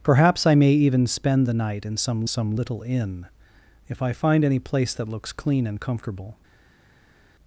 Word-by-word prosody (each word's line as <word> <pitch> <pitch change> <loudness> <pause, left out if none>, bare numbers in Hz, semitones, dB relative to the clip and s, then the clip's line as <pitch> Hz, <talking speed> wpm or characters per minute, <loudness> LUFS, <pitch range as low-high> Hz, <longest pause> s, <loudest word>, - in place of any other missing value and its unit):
Perhaps 165 +4 +5
I 155 - +7
may 145 -1 +7
even 140 -3 +4
spend 135 +3 +1
the 120 - -2
night 105 -2 -4
in 110 0 -7
some 115 -2 -2
some 115 -3 -3
little 120 -2 -5
inn, 105 -8 -5 0.6
if - - -10
I 125 -2 -1
find 155 +3 +2
any 135 -2 +2
place 125 -2 -2
that 120 -2 -7
looks 110 -1 -9
clean 135 -5 -2
and 105 -1 -7
comfortable.' 110 -4 -8
125 Hz, 175 wpm, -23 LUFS, 110-140 Hz, 0.6 s, I